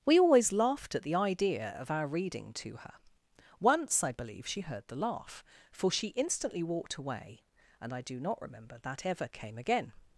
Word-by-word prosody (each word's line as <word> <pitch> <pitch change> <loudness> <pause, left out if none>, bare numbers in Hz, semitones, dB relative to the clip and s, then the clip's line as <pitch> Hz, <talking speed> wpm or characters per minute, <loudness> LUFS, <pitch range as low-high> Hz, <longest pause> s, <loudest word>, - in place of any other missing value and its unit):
We 310 +5 +9
always 270 - +9
laughed 235 +7 +1
at - - -2
the 155 +4 -1
idea 195 0 +1
of 130 - -7
our 155 -1 0
reading 175 +5 -4
to - - -8
her. - - -16 0.7
Once 310 -4 +5
I - - 0
believe 115 -4 -11
she 200 - -3
heard 145 - -9
the - - -11
laugh, - - -5 0.3
for 190 - +1
she 215 - +1
instantly 260 - -1
walked 170 0 -4
away, 135 -6 -9 0.4
and 115 +3 -8
I 125 - -6
do 125 0 -9
not 125 - -3
remember 115 +1 -14
that 130 +7 -7
ever 185 -2 -2
came 110 +1 -12
again. 235 - 0
170 Hz, 190 wpm, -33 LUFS, 130-215 Hz, 0.7 s, We